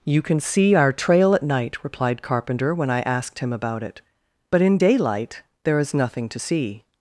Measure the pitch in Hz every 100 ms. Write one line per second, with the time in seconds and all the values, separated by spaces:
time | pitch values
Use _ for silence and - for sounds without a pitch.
0 | - 147 - 160 - - 196 190 139 131
1 | - 175 190 196 143 135 117 - 143 -
2 | 123 123 - 123 - 123 135 170 139 123
3 | 123 127 - - 123 120 117 113 113 -
4 | _ _ _ _ _ 175 190 196 185 262
5 | 139 104 117 - _ _ - 147 143 143
6 | 123 - 113 120 - 165 117 107 _ _